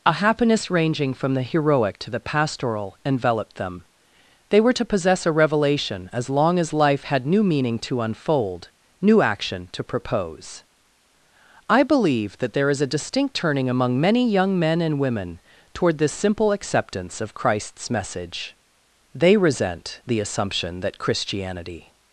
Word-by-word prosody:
A - - +5
happiness 220 +4 +2
ranging 155 -6 +1
from 135 +1 -2
the 130 - -1
heroic 150 +3 +1
to - - -9
the - - -5
pastoral 120 -10 -3
enveloped 120 -6 -1
them. 90 -3 -8 0.6
They 205 - +7
were 245 +4 +5
to 240 0 -1
possess 185 -3 +1
a - - +4
revelation 145 - +1
as 120 +1 -5
long 150 +6 +3
as 165 -2 -1
life 145 -3 +3
had 135 -3 -2
new 200 +7 +4
meaning 135 - +1
to 120 +3 -4
unfold, 110 - -3 0.3
new 210 +1 +6
action 95 - -2
to - - -6
propose. - - -6 1.1
I 280 - +7
believe 160 - +1
that 125 -4 -4
there 140 0 +2
is 145 +1 -2
a 145 - +2
distinct 265 - -2
turning 140 -6 0
among 125 +1 +1
many 235 +8 +4
young 190 -3 +2
men 165 0 +2
and 155 -3 -1
women 100 -11 -3 0.4
toward 170 -4 +1
this 150 -3 +1
simple 210 +4 +1
acceptance 90 - -4
of 110 -2 -8
Christ's 105 -1 -3
message. 90 0 -6 0.6
They 180 +5 +6
resent 135 - -1
the 115 -4 0
assumption 90 -3 -3
that - - -6
Christianity 90 -5 -5
145 Hz, 155 wpm, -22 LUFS, 110-175 Hz, 1.1 s, They